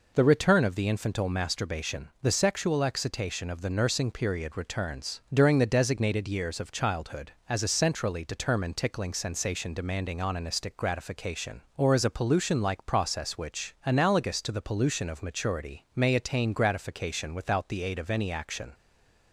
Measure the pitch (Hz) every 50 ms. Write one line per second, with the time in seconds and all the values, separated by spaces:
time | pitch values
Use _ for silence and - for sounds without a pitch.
0 | _ _ _ - 127 139 151 - - 185 196 190 131 98 90 101 98 104 107 104
1 | - 110 101 - 98 92 92 92 90 87 - - 101 82 82 80 78 - - 71
2 | 73 - _ _ - 123 - - - 196 - - - 180 156 143 139 131 - -
3 | - 123 - - 101 87 - - 92 87 87 82 87 95 92 101 117 123 - -
4 | 135 117 - - 123 104 92 85 80 78 - 98 82 - - - 95 82 69 65
5 | - - - - _ _ 127 127 139 147 151 139 123 107 127 123 131 120 135 -
6 | 113 107 104 104 98 98 101 95 90 82 80 - 104 - - - 127 110 92 82
7 | 78 - - 73 73 - - _ _ - 120 107 107 104 - - 160 160 151 -
8 | - 104 87 85 80 - 98 - - - 123 107 90 87 82 - - - - -
9 | 98 87 90 - - 95 87 - - 95 90 - - 92 82 92 90 92 92 95
10 | 92 90 87 87 95 95 92 87 85 82 - - - 92 _ - - 95 87 82
11 | - - 90 - - 98 82 - - - 107 - - _ _ - 139 135 135 127
12 | 123 110 _ - 123 117 147 180 - - 180 123 104 95 95 - _ - - 107
13 | 87 - - - - - - - 82 76 - - - - - _ - 135 127 135
14 | 160 190 202 180 123 - - - - - 104 104 - - 110 101 123 151 - -
15 | 101 82 80 - - 87 - - - 117 90 78 76 71 69 - _ _ _ 127
16 | 127 127 127 123 - - - 123 120 113 104 - 117 104 95 92 - - - -
17 | 98 85 - - - - 82 92 - - 101 95 - _ - 92 87 95 92 87
18 | 80 - 110 110 104 92 85 80 76 - - - - - 71 _ _ _ _ _
19 | _ _ _ _ _ _